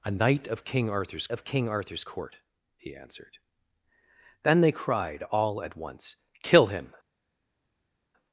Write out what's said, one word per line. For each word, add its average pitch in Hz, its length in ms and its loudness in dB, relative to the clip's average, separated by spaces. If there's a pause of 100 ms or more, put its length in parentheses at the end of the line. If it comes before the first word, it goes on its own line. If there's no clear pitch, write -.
"A 104 80 -2
knight 117 360 2
of 110 160 -8
King 120 260 -2
Arthur's 98 380 -6
of 117 160 -6
King 127 240 -2
Arthur's 104 360 -6
court," - 360 -12 (380)
he 71 200 -16
answered. - 420 -18 (1040)
Then 156 180 6
they 160 120 6
cried 90 520 -4
all 107 380 0
at 78 140 -12
once, 78 420 -12 (240)
"Kill 143 260 8
him!" 80 260 -10 (1400)